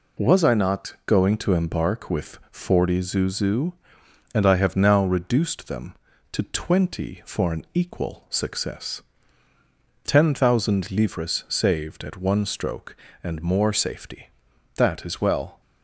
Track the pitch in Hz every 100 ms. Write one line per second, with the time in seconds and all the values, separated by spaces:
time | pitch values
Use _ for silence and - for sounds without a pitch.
0 | _ - 107 185 123 113 95 98 - -
1 | - 101 95 107 - 87 82 82 85 113
2 | - 78 - - _ - - 90 90 90
3 | 90 101 95 95 98 110 170 - _ -
4 | _ _ _ 110 98 92 95 95 101 101
5 | 95 90 87 127 170 - - 62 64 -
6 | _ _ _ - - - - 185 180 -
7 | 67 - - - 90 80 - 180 175 -
8 | 52 - _ - - - - - - -
9 | _ _ _ _ _ _ _ _ _ _
10 | - 143 160 139 127 117 - 98 90 95
11 | 107 - 82 - - - 104 80 78 -
12 | 82 90 92 104 101 - 67 58 - -
13 | - - 85 80 85 95 107 101 - 64
14 | - - - _ _ _ _ - 117 82
15 | 87 - 101 80 73 - _ _